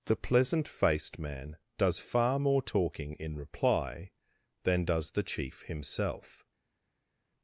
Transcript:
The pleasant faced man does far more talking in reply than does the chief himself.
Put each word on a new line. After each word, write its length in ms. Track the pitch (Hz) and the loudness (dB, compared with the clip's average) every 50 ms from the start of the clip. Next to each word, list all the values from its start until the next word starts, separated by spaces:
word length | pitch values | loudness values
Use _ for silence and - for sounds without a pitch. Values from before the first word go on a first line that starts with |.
| _ | _
The 100 | - 107 | 0 0
pleasant 520 | - - - - 123 131 - - 160 147 | 0 2 4 4 4 4 4 2 0 0
faced 520 | - - - - 85 78 78 - - - - | -2 0 2 4 4 4 2 -2 -6 -6 -6
man 380 | 78 73 71 67 67 76 76 _ _ _ _ | -6 -6 -6 -6 -8 -10 -12 _ _ _ _
does 220 | - 104 92 87 - | 2 2 2 2 0
far 400 | - - - 120 120 123 135 139 | -6 -2 0 2 2 2 0 0
more 240 | 139 139 139 135 - | 2 2 2 0 0
talking 540 | - - 101 90 78 - - 73 73 76 - | 0 0 2 2 2 -2 -6 -8 -8 -8 -6
in 160 | 78 80 76 | -6 -6 -6
reply 760 | 73 71 - - - - 127 113 85 69 64 62 73 87 - _ _ _ _ _ _ _ _ _ _ _ | -6 -8 -10 -6 0 2 2 2 2 0 -4 -8 -10 -12 -14 _ _ _ _ _ _ _ _ _ _ _
than 220 | 92 90 90 87 | 2 2 2 2
does 260 | 85 85 80 78 - | 2 0 0 0 -2
the 120 | - 104 - | -4 -4 -4
chief 400 | - - - 71 67 - - - | -2 -4 -4 -6 -6 -8 -14 -10
himself. 840 | - 82 76 71 - - - 104 90 71 - - - - - _ _ _ _ _ _ _ _ _ _ _ _ _ _ _ _ _ _ _ _ | -8 -8 -6 -6 -4 -2 -2 -2 -2 -2 -6 -12 -20 -20 -20 _ _ _ _ _ _ _ _ _ _ _ _ _ _ _ _ _ _ _ _